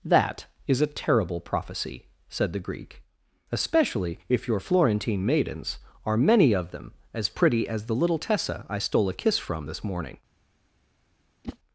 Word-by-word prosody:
"That - - +3 0.2
is 135 0 +2
a 150 - +4
terrible 145 - 0
prophecy," - - -5 0.2
said - - -2
the - - -5
Greek, - - -10 0.5
"especially 105 - +1
if 125 -1 0
your 110 -4 +1
Florentine 105 - +2
maidens 140 +7 0 0.3
are 110 0 +2
many 145 - +6
of 90 -2 -3
them - - -12 0.2
as 105 -3 -1
pretty 115 +1 +2
as 110 -1 -4
the 115 - -1
little 170 +6 +2
Tessa 200 +7 -2
I 105 0 -3
stole 100 -1 +1
a 95 - -5
kiss 220 0 +2
from 80 -4 -6
this 80 +7 -7
morning." 90 -5 -5
110 Hz, 155 wpm, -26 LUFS, 100-150 Hz, 0.5 s, many